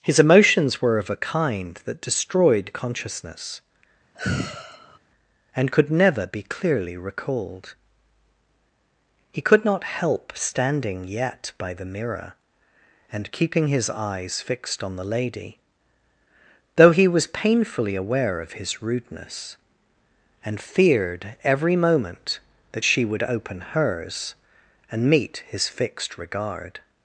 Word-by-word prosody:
His 160 -1 +2
emotions 170 - +8
were 115 -3 +3
of 105 -3 -4
a - - -2
kind 105 - -3
that - - -8
destroyed 105 - +2
consciousness, 125 0 -8 1.9
and 130 0 0
could 155 0 +3
never 185 +3 +4
be 105 - -9
clearly 100 - -2
recalled. 95 +1 -8 1.6
He - - -6
could 215 +1 +5
not 195 -3 +1
help - - -3
standing 125 -9 -2
yet 120 +6 -6
by 90 0 -7
the 95 +1 -12
mirror, 105 +3 -8 0.7
and 105 -1 -8
keeping 165 -2 0
his 135 -7 +1
eyes 100 -4 -5
fixed 125 -4 -5
on 95 -1 -8
the 90 - -8
lady, 120 +4 -5 1.2
though 170 +1 +12
he 190 +2 +6
was 165 -3 +2
painfully 215 - 0
aware 100 -1 -1
of 85 0 -12
his 100 -1 -6
rudeness, 120 +2 -7 0.9
and 105 -1 -7
feared 100 - +2
every 150 +6 +2
moment 160 - 0 0.3
that - - -6
she 125 - +4
would 110 -1 -3
open 105 -6 -5
hers, 135 - -3 0.6
and 115 +4 0
meet 155 -2 +2
his - - -1
fixed - - -5
regard. 100 -3 -8
120 Hz, 120 wpm, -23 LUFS, 100-155 Hz, 1.9 s, though